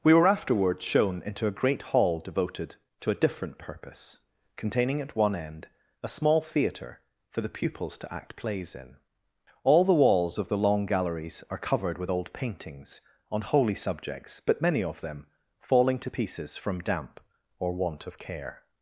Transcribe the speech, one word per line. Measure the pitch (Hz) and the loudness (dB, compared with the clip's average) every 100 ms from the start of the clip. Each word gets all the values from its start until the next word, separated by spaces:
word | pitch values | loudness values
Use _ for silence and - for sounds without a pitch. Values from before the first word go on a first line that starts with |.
We | 156 | 8
were | 165 180 | 8 6
afterwards | 202 - 110 95 90 | 2 0 2 2 2
shown | - 131 101 90 | 2 2 2 -2
into | 104 101 | -8 -4
a | 107 98 | -4 0
great | 131 143 - | 0 -2 0
hall | 131 95 82 | 2 2 0
devoted | 95 92 90 - 80 - _ _ | -2 -2 -2 -4 -10 -10 _ _
to | - | -4
a | 101 | 2
different | 151 - 85 67 | 0 0 -10 -10
purpose, | - 73 - - - - _ _ _ | -14 -12 -14 -10 -12 -12 _ _ _
containing | - 107 123 123 147 | -8 -2 0 -2 -4
at | 135 | -6
one | 110 104 | 0 2
end | 95 78 80 - _ _ _ | 0 -6 -12 -18 _ _ _
a | 120 | -6
small | - 151 156 | 0 2 2
theatre | 156 151 110 - 62 - _ _ _ | 2 0 0 -2 -14 -16 _ _ _
for | - | -6
the | 107 | -6
pupils | - - - 82 - | -4 -6 -4 -8 -8
to | - | -10
act | 85 - | -10 -12
plays | - 113 101 85 | -8 -6 -4 -6
in. | 67 65 67 _ _ _ _ _ _ | -10 -14 -20 _ _ _ _ _ _
All | 131 156 | 4 6
the | 185 | 6
walls | 170 127 95 87 92 | 6 8 6 2 -2
of | 95 | 0
the | 101 | 2
long | 101 104 101 | 4 2 2
galleries | 98 90 82 80 - - | 0 0 -2 -4 -8 -6
are | 92 - | -8 -2
covered | - 95 82 | 0 0 -2
with | 90 | -2
old | 90 87 | -2 -2
paintings | - 127 90 - 71 69 - _ _ _ | -6 -6 -6 -12 -12 -10 -10 _ _ _
on | 107 | -6
holy | 104 147 117 95 | 2 2 4 2
subjects, | 98 82 - - - - | -2 -4 -8 -10 -8 -4
but | - - | 0 2
many | 170 143 | 2 0
of | 87 - | -2 -6
them | 80 73 - _ _ _ | -10 -10 -14 _ _ _
falling | - 127 127 127 | 2 4 4 0
to | 127 | -4
pieces | - 107 - 76 - | -4 -2 -2 -4 -6
from | - 90 | -4 -4
damp | 95 87 78 - _ _ _ _ | -2 -4 -4 -18 _ _ _ _
or | 90 | -4
want | 90 90 78 - | -2 -4 -4 -14
of | - | -14
care. | - 82 67 - _ _ | -10 -10 -10 -14 _ _